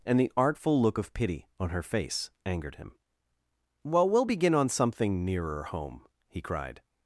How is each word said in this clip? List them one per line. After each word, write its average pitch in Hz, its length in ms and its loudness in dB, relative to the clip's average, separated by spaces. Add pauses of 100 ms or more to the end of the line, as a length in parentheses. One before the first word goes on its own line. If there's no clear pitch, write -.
And 123 140 4
the 127 160 2
artful 147 460 2
look 110 180 2
of - 160 -6
pity 90 340 -4 (120)
on 90 120 -4
her 87 120 -4
face - 480 -4 (140)
angered 170 300 -6
him. - 200 -16 (880)
"Well, 170 260 2
we'll 233 160 4
begin 180 300 2
on 139 160 4
something 104 560 0
nearer 82 380 -2
home!" 69 420 -10 (220)
he - 140 -10
cried. 71 400 -8 (240)